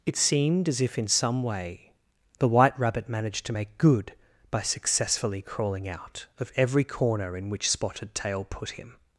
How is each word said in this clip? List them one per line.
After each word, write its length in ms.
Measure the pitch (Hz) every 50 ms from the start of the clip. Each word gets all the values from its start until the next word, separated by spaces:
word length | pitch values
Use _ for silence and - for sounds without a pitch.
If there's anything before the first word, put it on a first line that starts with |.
| _
It 120 | - 135
seemed 500 | - - - 156 143 143 151 170 185 180
as 140 | 165 131 117
if 160 | 127 120 -
in 100 | - 110
some 360 | 101 - - - 117 120 127 123
way 480 | 120 107 95 90 87 90 - - _ _ _ _ _ _ _ _ _ _ _
the 80 | 135
white 300 | 120 113 120 127 135 - -
rabbit 280 | 127 113 - 120 -
managed 380 | - 117 110 110 110 - - -
to 80 | -
make 260 | 113 107 104 - - -
good 340 | 160 156 135 107 92 - - _ _ _ _ _ _ _
by 120 | - 110
successfully 800 | - - - - - - - - 113 - - - - 107 98 98
crawling 480 | - - - - 110 104 95 95 98 95
out 380 | 92 - - - _ - - _ _ -
of 140 | 127 - -
every 300 | - 131 123 131 143 135
corner 520 | - - - 135 117 110 104 98 90 90
in 140 | 92 98 101
which 200 | 104 95 -
Spotted 460 | - - - - 95 - - 110 -
Tail 320 | _ - - 104 98 95 98
put 260 | - - - - -
him. 260 | - - - 117 - _ _ _ _